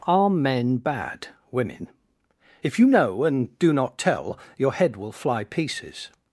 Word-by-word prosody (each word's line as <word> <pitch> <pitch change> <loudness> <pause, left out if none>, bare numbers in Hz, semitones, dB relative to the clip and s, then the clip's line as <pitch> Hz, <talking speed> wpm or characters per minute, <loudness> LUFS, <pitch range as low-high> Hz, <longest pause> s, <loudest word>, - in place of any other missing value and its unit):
Are 190 +3 +4
men 130 -8 +1
bad, 120 - -5 0.2
women? - - -4 0.8
If 225 - -3
you 245 - +9
know 250 -6 +4
and 135 -7 -1
do 170 -3 +5
not 130 -3 -1
tell, - - -1 0.2
your 135 0 +1
head 175 - +1
will 105 +2 -10
fly - - -2
pieces." - - -6
135 Hz, 150 wpm, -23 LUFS, 125-185 Hz, 0.8 s, you